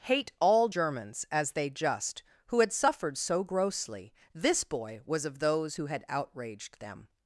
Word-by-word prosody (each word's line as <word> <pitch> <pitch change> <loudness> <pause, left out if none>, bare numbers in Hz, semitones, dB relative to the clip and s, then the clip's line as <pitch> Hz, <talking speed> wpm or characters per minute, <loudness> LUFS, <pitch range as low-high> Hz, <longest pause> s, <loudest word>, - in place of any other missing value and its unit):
Hate 260 0 +2
all 225 +2 +7
Germans 150 - -3
as 150 -2 +1
they 150 -2 -2
just, 135 - -2 0.2
who 240 -1 +4
had 225 -3 +4
suffered 225 - +2
so 175 +6 +1
grossly, 185 - -3 0.2
this 295 - +3
boy 110 -1 -7
was 160 +1 -2
of 140 -3 -7
those 155 0 +1
who 155 -2 -5
had 145 -2 -6
outraged 120 -6 -7
them. - - -14
155 Hz, 165 wpm, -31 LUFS, 135-195 Hz, 0.2 s, all